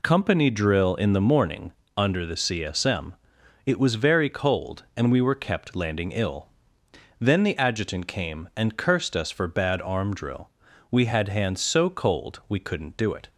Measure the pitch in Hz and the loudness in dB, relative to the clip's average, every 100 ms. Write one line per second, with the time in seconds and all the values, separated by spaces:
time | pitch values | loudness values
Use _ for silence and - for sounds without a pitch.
0 | - 175 196 175 143 104 104 98 92 90 | 4 2 4 4 2 4 4 6 4 2
1 | 104 98 104 147 87 78 82 _ _ - | 2 4 4 4 2 -4 -12 _ _ -2
2 | 101 90 82 82 - 87 76 - 135 95 | 0 0 -4 -4 -4 -4 -4 -2 0 -2
3 | 69 - _ _ - _ - 123 131 110 | -6 -16 _ _ -20 _ -4 2 2 2
4 | 139 165 143 - 143 104 69 82 _ - | 2 2 0 0 0 0 -2 -14 _ -2
5 | 120 127 123 135 - 87 - 90 82 78 | 2 4 2 -2 -4 -6 -6 -6 -4 -4
6 | 87 - 101 71 - _ _ _ _ - | -6 -4 -4 -6 -14 _ _ _ _ -20
7 | _ _ 120 170 208 - 127 107 101 92 | _ _ 2 4 2 2 -2 -2 -4 -6
8 | 85 - 85 78 85 - 110 107 - 175 | -6 -6 -6 -8 -10 -2 -2 0 0 0
9 | - 90 80 - 90 101 92 92 90 95 | 0 -4 -4 -4 -4 0 0 -2 -2 -2
10 | 98 98 71 65 - _ _ - _ 123 | -2 -4 -8 -10 -16 _ _ -20 _ 0
11 | 117 113 101 104 98 95 - 160 180 180 | 2 0 0 0 -2 -2 0 2 0 0
12 | 117 78 - - _ 101 - 82 76 - | 0 0 -4 -14 _ -6 -4 -8 -8 -2
13 | 107 76 - | -2 -2 -12